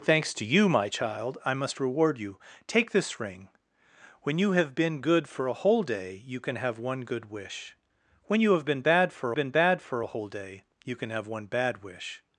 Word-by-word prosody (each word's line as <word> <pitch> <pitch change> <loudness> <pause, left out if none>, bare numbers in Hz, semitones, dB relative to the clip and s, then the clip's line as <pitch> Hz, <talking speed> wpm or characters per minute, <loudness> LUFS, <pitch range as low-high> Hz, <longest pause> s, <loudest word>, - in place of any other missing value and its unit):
"Thanks 155 0 +4
to 110 - -5
you, 190 - +6
my 105 - +3
child. 115 +4 -4
I 130 - +2
must 135 +2 -4
reward 145 +3 +2
you. 100 -3 -10 0.3
Take 230 +1 +3
this 200 -6 0
ring. 95 -4 -10 0.7
When 145 +4 -1
you 200 0 +3
have 175 -6 +3
been 160 0 0
good 165 +1 +3
for 130 - -5
a 125 - -1
whole 215 - +3
day, 95 - -6
you 130 -1 -8
can 135 +1 -5
have 120 -1 -3
one 130 +2 -4
good 115 -2 -7
wish; 100 -3 -11 0.5
when 210 +2 +2
you 210 -3 +6
have 165 -5 +1
been 145 -3 -1
bad 175 +4 +5
for 125 -7 -4
been 140 -3 -1
bad 175 +4 +4
for 125 - -5
a - - -4
whole 105 -2 -7
day, 95 -1 -12 0.2
you 125 - -6
can 125 -2 -8
have 110 -2 -5
one 110 -1 -9
bad 120 -2 -1
wish. 90 -3 -11
130 Hz, 220 wpm, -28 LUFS, 110-160 Hz, 0.7 s, you